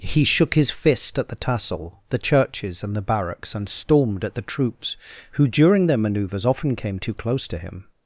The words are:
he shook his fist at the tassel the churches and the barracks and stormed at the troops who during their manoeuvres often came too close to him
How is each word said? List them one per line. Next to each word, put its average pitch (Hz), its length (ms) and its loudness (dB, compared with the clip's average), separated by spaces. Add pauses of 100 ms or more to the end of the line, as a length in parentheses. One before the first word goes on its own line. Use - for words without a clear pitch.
he - 200 2
shook - 320 4
his 147 160 4
fist - 480 0
at 123 100 -6
the - 60 -8
tassel 87 720 -6
the 131 80 -2
churches - 680 0
and 104 120 -6
the 104 80 -4
barracks 95 500 -4
and 101 160 -6
stormed 117 540 2
at 104 100 -6
the 113 80 -6
troops - 560 -4 (360)
who 143 140 4
during 175 380 4
their 160 100 2
manoeuvres 101 480 -2
often 131 320 0
came 101 220 -6
too 107 160 -4
close - 360 -4
to 85 100 -6
him 90 280 -12 (180)